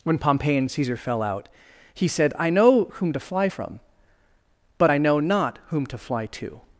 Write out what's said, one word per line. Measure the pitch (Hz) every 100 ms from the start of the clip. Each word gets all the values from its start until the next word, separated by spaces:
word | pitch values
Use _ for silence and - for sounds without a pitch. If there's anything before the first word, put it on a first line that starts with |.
When | 160 160
Pompey | 151 139 147 139
and | 131
Caesar | - 131 120
fell | - 117
out, | 107 98 - _ - - -
he | - 180
said, | - 147 -
I | 165
know | 180 233 254 190
whom | - 180
to | 170
fly | - 185 196
from, | - - - _ _ _ _ _ _ _ _ _ _
but | 165
I | 143
know | 151 147
not | 156 202 135 - -
whom | 156 131
to | 123
fly | - 120 110
to. | - - - _